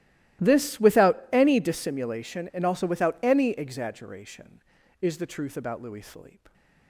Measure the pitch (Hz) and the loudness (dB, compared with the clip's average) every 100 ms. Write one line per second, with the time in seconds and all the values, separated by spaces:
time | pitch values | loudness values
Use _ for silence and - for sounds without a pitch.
0 | _ _ _ _ 185 285 - - 214 226 | _ _ _ _ 4 4 2 2 4 6
1 | 190 - - 247 285 262 165 165 170 139 | 6 4 0 4 4 4 0 -4 -6 -6
2 | 120 113 117 180 175 180 175 180 185 170 | -6 -8 -8 -10 -10 -4 -4 -2 -4 0
3 | 165 - 240 277 254 - 143 127 117 107 | -2 0 0 2 2 -4 -10 -8 -10 -10
4 | 104 95 104 - - - _ _ _ _ | -16 -16 -18 -20 -20 -20 _ _ _ _
5 | 180 156 165 - 139 143 123 117 120 104 | -6 -4 -10 -8 -8 -8 -8 -10 -10 -14
6 | 101 - - _ _ _ _ _ | -16 -20 -20 _ _ _ _ _